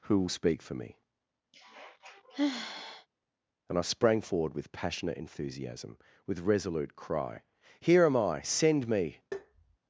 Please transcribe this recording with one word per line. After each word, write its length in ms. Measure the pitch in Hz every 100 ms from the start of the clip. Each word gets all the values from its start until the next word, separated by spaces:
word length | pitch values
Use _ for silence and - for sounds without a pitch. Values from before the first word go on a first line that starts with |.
Who 140 | - 101
will 100 | 90
speak 340 | - 90 80
for 140 | - 65
me?" 220 | 58 - _ _ _ _ _ - - - - - - - - - 285 247 220 - - - _ _ _ _ _ _ _
And 100 | 87
I 40 |
sprang 380 | 87 - 117 110
forward 340 | - 90 78
with 180 | 73 -
passionate 440 | - 90 - 87 -
enthusiasm, 840 | 80 - 71 67 64 60 53 - _ _ -
with 140 | 90
resolute 560 | 90 104 92 82 69 -
cry: 460 | - 80 64 55 _ _ _ -
"Here 260 | - 180
am 120 | 160 127
I, 240 | 98 71
send 480 | - - 160 151 117
me!" 320 | 107 80 - _ - - _ _ _